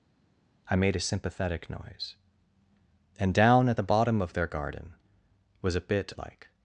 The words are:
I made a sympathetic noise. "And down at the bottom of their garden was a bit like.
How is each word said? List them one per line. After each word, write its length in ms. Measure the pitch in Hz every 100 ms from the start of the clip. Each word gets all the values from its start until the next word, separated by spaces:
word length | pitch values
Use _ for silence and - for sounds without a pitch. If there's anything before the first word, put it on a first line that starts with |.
| _ _ _ _ _ _ -
I 60 | 92
made 200 | 98 92
a 40 |
sympathetic 680 | - 101 - - 92 82 -
noise. 460 | - - - - - _ _ _ _ _ _ _ _ _ -
"And 160 | 95
down 340 | 92 110 127 127
at 80 |
the 140 | 113 95
bottom 320 | 104 117 110
of 100 | 87
their 160 | 87 85
garden 460 | 78 71 - 87 - _ _ _ _ _ _
was 140 | 95
a 140 | 87 -
bit 240 | 101 95 -
like. 300 | - _ - _